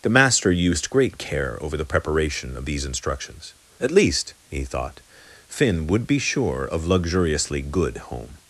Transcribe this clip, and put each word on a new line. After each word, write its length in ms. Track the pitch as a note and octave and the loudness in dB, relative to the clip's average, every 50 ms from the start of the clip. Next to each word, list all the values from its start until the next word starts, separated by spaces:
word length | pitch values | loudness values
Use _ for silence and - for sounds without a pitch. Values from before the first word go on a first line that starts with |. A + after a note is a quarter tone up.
| - | 0
The 60 | A2+ | 4
Master 420 | A2+ C3 C3+ C3 A2+ - - G2+ | 6 6 6 6 4 4 4 4
used 380 | F2+ F2 F2 F2 E2+ D#2+ - | 4 4 4 2 2 2 -2
great 300 | - - C3+ C3 G#2+ - | 0 2 2 2 2 -2
care 400 | - - - D2 C#2+ C#2 B1 A1 - | -8 -8 -4 -2 -2 -2 -4 -4 -6
over 140 | - D#2 D#2 | -6 -6 -4
the 100 | D2 D#2 | -4 -4
preparation 680 | - - D#2 - D#2 D2+ D#2 D#2 D2+ C#2+ - - B1+ C2 | 0 -2 -2 0 2 0 2 0 0 -2 -6 -8 -10 -10
of 120 | B1 C2 | -8 -6
these 200 | D2+ D2+ C#2 C#2 | -6 -4 -4 -4
instructions. 680 | C#2+ B1+ - - C#2+ C2+ - - - - - - - - _ _ _ _ _ | -6 -8 -6 -4 -4 -6 -6 -8 -14 -14 -18 -18 -20 -20 _ _ _ _ _
At 100 | A#2+ C3 | -4 4
least, 460 | E3 G3+ G3 G2 C#2 - - - - _ _ | 6 6 6 6 2 -2 -4 -6 -14 _ _
he 160 | _ - C#2 C2+ | _ -8 -8 -6
thought, 380 | C2 - C2+ B1+ C#2 - - - _ - - - - - - - | -4 -4 -6 -6 -6 -10 -16 -20 _ -20 -20 -20 -20 -20 -20 -20
Finn 400 | _ - - D3+ A#2 F2+ D#2+ D#2+ | _ 0 2 2 2 2 0 0
would 180 | D#2 F#2 A2+ A#2 | 0 0 0 2
be 140 | - C#3+ C#3 | 0 0 0
sure 460 | - - - D3+ B2 E2+ B1+ C2 C2+ | 0 -2 -2 0 0 0 -2 -2 -4
of 220 | - D#2+ E2 D#2+ | -4 -4 -4 0
luxuriously 760 | F2 F#2+ F#2 E2+ E2 E2+ F#2 F2+ D#2+ D2+ D2 - - D2 C#2+ | 2 2 2 2 2 2 2 2 2 0 -2 -2 -2 -4 -4
good 360 | C#2 C#2+ D2 - D#2+ B1 - | -4 -2 -2 0 0 0 -4
home. 400 | - - - B1 A#1+ A1+ B1 C2 - _ | -8 -12 -10 -12 -12 -12 -14 -18 -20 _